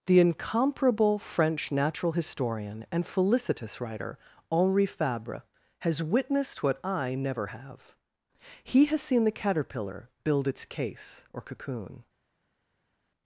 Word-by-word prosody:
The 180 -1 +9
incomparable 220 - +3
French 160 -6 0
natural 150 +4 0
historian 115 -10 -3
and 170 +1 -1
felicitous 190 - 0
writer 110 -3 -6 0.3
Henri 190 +4 +4
Fabre 125 - -4 0.4
has 165 -1 0
witnessed 270 - 0
what 140 -2 +1
I 140 -10 -1
never 130 -6 -3
have: 125 +6 -15 0.7
he 275 +3 +6
has 305 0 0
seen 255 -6 +3
the 220 - +4
caterpillar 130 - -3 0.2
build 140 -3 +2
its 135 - -4
case - - -7
or - - -9
cocoon. - - -10
165 Hz, 120 wpm, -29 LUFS, 130-210 Hz, 0.7 s, The